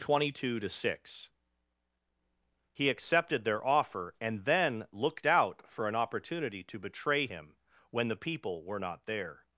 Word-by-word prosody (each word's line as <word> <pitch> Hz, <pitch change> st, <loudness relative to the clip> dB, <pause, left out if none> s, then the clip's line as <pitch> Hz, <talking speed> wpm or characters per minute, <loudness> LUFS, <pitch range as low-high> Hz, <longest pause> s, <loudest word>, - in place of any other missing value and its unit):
Twenty 145 Hz, -1 st, +2 dB
two 120 Hz, -4 st, -1 dB
to 100 Hz, -, -3 dB
six -, -, -4 dB, 1.4 s
He 140 Hz, -, +3 dB
accepted 165 Hz, -2 st, +2 dB
their 105 Hz, +1 st, +1 dB
offer, 135 Hz, -10 st, +2 dB
and 110 Hz, -4 st, -4 dB
then 120 Hz, -, +4 dB
looked -, -, -2 dB
out -, -, +4 dB
for -, -, -3 dB
an 105 Hz, -, -1 dB
opportunity 115 Hz, -, -2 dB
to -, -, -12 dB
betray 145 Hz, -2 st, +1 dB
Him 80 Hz, -9 st, -11 dB, 0.3 s
when 120 Hz, 0 st, +1 dB
the 110 Hz, -, -1 dB
people 155 Hz, -, -5 dB
were 105 Hz, -, -6 dB
not 90 Hz, -2 st, -7 dB
there. 110 Hz, -1 st, -5 dB
115 Hz, 150 wpm, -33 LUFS, 105-145 Hz, 1.4 s, then